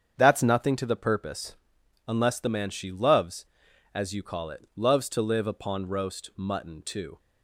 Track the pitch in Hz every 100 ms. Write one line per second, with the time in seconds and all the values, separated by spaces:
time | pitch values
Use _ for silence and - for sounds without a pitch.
0 | _ - 131 147 120 120 143 131 120 110
1 | 113 107 78 67 - - _ _ _ _
2 | - 113 120 - 123 107 101 - 95 92
3 | 127 143 90 - - _ _ _ _ 101
4 | 95 101 - 87 80 - - - 117 139
5 | 127 - 110 113 107 101 - 98 92 98
6 | 95 - - - 95 98 82 80 - 107
7 | 80 - _ _